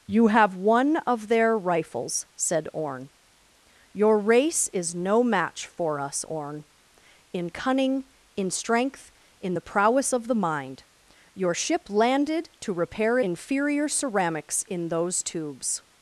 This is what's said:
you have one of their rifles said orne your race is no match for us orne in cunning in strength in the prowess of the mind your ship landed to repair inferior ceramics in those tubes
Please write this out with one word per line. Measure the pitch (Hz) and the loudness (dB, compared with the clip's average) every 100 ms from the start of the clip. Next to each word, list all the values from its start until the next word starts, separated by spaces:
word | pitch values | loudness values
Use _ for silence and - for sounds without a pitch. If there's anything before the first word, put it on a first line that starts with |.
| - | 2
you | 208 226 | 4 6
have | 226 208 | 6 4
one | 185 202 233 277 320 | 4 2 4 4 0
of | - 240 214 | 0 -2 0
their | 226 226 226 | 2 4 2
rifles | 180 165 160 120 135 - - | 0 0 -2 -6 -6 -6 -8
said | - - 165 156 | -6 -2 -2 -4
orne | 156 151 131 139 _ _ _ _ _ _ _ _ | -6 -6 -8 -12 _ _ _ _ _ _ _ _
your | 185 214 214 | 2 4 4
race | 202 233 302 - - | 4 4 4 0 -2
is | 190 170 | -2 -4
no | 175 185 220 | -4 0 2
match | 247 196 160 - - | 4 2 0 -6 -14
for | - 165 147 | -4 -4 -2
us | 139 - | -4 -6
orne | - 160 143 151 151 _ _ _ - _ _ | -6 -8 -8 -12 -14 _ _ _ -20 _ _
in | 185 175 | -6 -6
cunning | - 262 262 262 269 262 _ _ | -4 0 2 2 -2 -6 _ _
in | - 190 | -6 -4
strength | - - 233 262 - - _ _ _ | -4 0 0 0 -6 -20 _ _ _
in | 190 | -6
the | 170 | -6
prowess | - 208 208 262 262 | -2 2 4 2 2
of | 254 226 | -2 0
the | 233 | 0
mind | 175 151 135 131 _ _ _ - _ | 0 -2 -6 -14 _ _ _ -20 _
your | - 185 | -4 -2
ship | 170 - 339 - | -2 -2 -2 0
landed | 208 233 269 285 320 330 _ | 2 4 2 0 -2 -6 _
to | - | -6
repair | 175 170 - 220 247 | -4 -4 0 0 2
inferior | 202 170 - 269 294 285 294 | 0 -4 -4 -2 0 0 -2
ceramics | - 277 202 170 160 - - - | -2 -2 0 0 -2 -4 -6 -4
in | 180 170 | -6 -2
those | 165 175 180 | -2 0 -2
tubes | - 170 151 127 - - _ _ | -4 -6 -8 -8 -8 -8 _ _